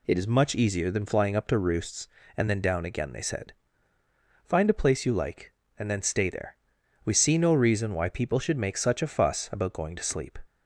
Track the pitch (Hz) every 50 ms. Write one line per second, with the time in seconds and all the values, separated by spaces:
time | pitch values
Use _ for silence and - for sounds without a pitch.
0 | _ - 95 90 92 110 117 131 143 143 - - 120 104 95 87 82 92 95 107
1 | 101 - - 107 101 101 101 107 - - 131 107 92 87 85 85 - - - -
2 | - _ _ - - - - - 104 107 104 98 92 92 92 87 85 87 92 -
3 | 76 69 60 57 - - - - - - - _ _ _ _ _ _ _ _ _
4 | _ _ _ _ _ _ _ _ _ _ - 175 202 214 208 - - 139 135 -
5 | - 127 117 90 73 69 - - - - _ _ _ _ _ - 104 104 104 101
6 | - - - 104 98 90 - - - - - _ _ _ _ _ _ _ _ _
7 | _ 113 107 - - 147 156 165 170 170 165 139 120 117 110 104 113 107 98 82
8 | 85 92 - - 123 - 113 131 - - 160 135 104 95 - - - 123 123 -
9 | 160 147 - - 98 69 - - - - - 101 98 92 - - 80 78 85 85
10 | - - - 85 71 - _ - - _ _ _ _